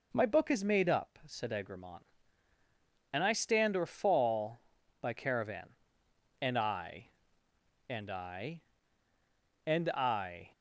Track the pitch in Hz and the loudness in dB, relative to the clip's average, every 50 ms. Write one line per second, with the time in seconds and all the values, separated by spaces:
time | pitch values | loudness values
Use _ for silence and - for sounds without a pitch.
0 | _ _ - 240 254 220 208 311 302 - 294 202 196 202 208 196 180 175 156 104 | _ _ 2 2 2 6 4 4 4 4 0 0 2 2 4 4 4 4 2 0
1 | - _ _ - - - - - - 117 113 104 98 101 98 92 90 90 87 85 | 0 _ _ -20 -18 -16 -10 -8 -6 -4 -4 -4 -4 -6 -12 -12 -12 -14 -14 -16
2 | _ _ _ _ _ _ _ _ _ _ _ _ _ _ _ _ _ _ _ _ | _ _ _ _ _ _ _ _ _ _ _ _ _ _ _ _ _ _ _ _
3 | _ _ - 147 180 208 226 - - - 226 220 220 214 196 185 170 - - - | _ _ -2 0 2 2 0 0 0 2 4 4 4 4 2 0 -2 -2 -4 0
4 | - 202 180 147 123 117 113 110 104 107 117 - _ _ _ _ _ _ _ _ | 2 4 4 6 4 4 2 0 -2 -4 -8 -16 _ _ _ _ _ _ _ _
5 | - 123 117 - - 139 127 120 110 104 101 90 90 - _ _ _ _ _ _ | -4 -4 -4 -2 -2 0 0 0 -2 -4 -6 -10 -12 -16 _ _ _ _ _ _
6 | _ _ _ _ _ _ _ _ 143 127 123 120 107 107 101 92 85 - - 85 | _ _ _ _ _ _ _ _ -2 0 2 2 2 2 -2 -4 -6 -10 -12 -16
7 | 120 - _ _ _ _ _ _ _ _ _ _ _ _ _ _ _ - 127 110 | -18 -20 _ _ _ _ _ _ _ _ _ _ _ _ _ _ _ -8 -8 -8
8 | 101 101 98 92 90 90 90 92 107 147 170 160 _ _ _ _ _ _ _ _ | -6 -6 -8 -8 -8 -8 -8 -8 -8 -8 -8 -12 _ _ _ _ _ _ _ _
9 | _ _ _ _ _ _ _ _ _ _ _ _ _ 156 156 170 170 165 - 139 | _ _ _ _ _ _ _ _ _ _ _ _ _ 0 0 2 2 0 0 2
10 | 131 123 113 104 95 90 87 85 87 - _ _ | 2 2 2 0 -2 -6 -8 -12 -16 -18 _ _